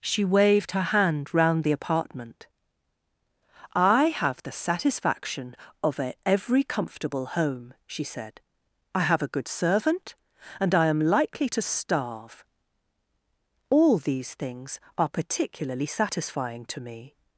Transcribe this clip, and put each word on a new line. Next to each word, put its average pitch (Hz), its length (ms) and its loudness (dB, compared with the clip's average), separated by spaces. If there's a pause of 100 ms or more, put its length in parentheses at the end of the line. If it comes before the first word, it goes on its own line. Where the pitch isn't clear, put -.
She - 240 0
waved 202 460 4
her 190 100 0
hand 170 520 0
round 165 300 4
the 151 80 4
apartment. - 760 -4 (1300)
"I 202 320 6
have 165 380 -2
the 131 80 -8
satisfaction - 1040 -2 (260)
of 147 180 0
a 127 160 -4 (100)
every 240 380 2
comfortable 147 640 -4
home," 127 480 -2 (120)
she - 160 -8
said. 110 380 -12 (520)
"I 185 80 0
have 160 200 2
a 143 60 -2
good 135 200 -6
servant, 214 680 0 (440)
and 185 140 2
I 165 140 6
am 156 120 2
likely 208 480 2
to 233 140 -2
starve. 120 840 -6 (1200)
All 294 300 6
these 131 340 -4
things 127 460 -10 (180)
are 160 120 2
particularly 143 760 -4
satisfying 131 840 -4
to - 140 -10
me. 120 340 -14 (220)